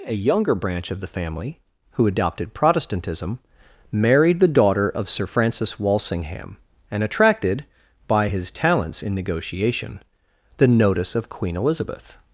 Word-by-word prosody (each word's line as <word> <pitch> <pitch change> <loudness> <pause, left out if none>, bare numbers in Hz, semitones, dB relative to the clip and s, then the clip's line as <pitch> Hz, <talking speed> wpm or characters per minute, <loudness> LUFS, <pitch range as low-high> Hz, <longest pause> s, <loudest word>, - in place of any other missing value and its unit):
A 115 - -4
younger 135 - +2
branch 90 -4 -5
of 95 - -6
the 90 - -8
family, 90 - -7 0.3
who 120 -4 +2
adopted 95 +1 -2
Protestantism, 115 - -1 0.5
married 140 +11 +4
the 185 - +7
daughter 100 - +4
of 110 -3 -5
Sir 100 - 0
Francis 115 +2 -1
Walsingham, 100 -5 -2 0.3
and 105 0 -2
attracted, 215 - +2 0.4
by 105 -2 +2
his 95 -3 -3
talents 170 +2 0
in 100 -2 -4
negotiation, 95 +5 -4 0.5
the 135 - +6
notice 100 -7 +3
of 115 -1 -3
Queen 90 -4 -6
Elizabeth. 150 - -3
105 Hz, 135 wpm, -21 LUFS, 95-125 Hz, 0.5 s, the